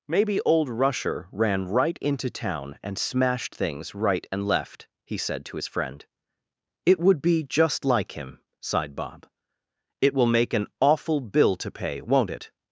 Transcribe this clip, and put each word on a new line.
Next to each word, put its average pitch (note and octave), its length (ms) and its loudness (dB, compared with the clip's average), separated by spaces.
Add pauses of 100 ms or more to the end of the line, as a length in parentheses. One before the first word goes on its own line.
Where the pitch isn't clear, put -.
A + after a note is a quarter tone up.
"Maybe G3 340 2
old D#3 280 2
Rusher A2+ 640 -2
ran G2 360 2
right C3 340 0
into C#3 280 -2
town D2+ 540 -6
and G2+ 140 -6
smashed B2+ 580 -2
things D#2+ 400 -4
right G2+ 360 0
and G2+ 160 -2
left," E2+ 400 -2 (180)
he G#2 120 -6
said C#2+ 280 -6
to - 120 -10
his D2+ 120 -6
friend. D2 380 -6 (800)
"It F3+ 140 4
would E3+ 200 4
be E3 240 2
just D#3+ 400 0
like A#2+ 280 0
him," C2+ 280 -12 (200)
sighed D#2 360 -4
Bob. C#2+ 300 -8 (720)
"It C3+ 140 2
will C3 120 4
make A#2 280 2
an G#2 140 0 (120)
awful D3+ 400 2
bill A2+ 360 2
to - 140 -8
pay, D2 320 -6
won't A2 280 2
it?" - 220 -10 (200)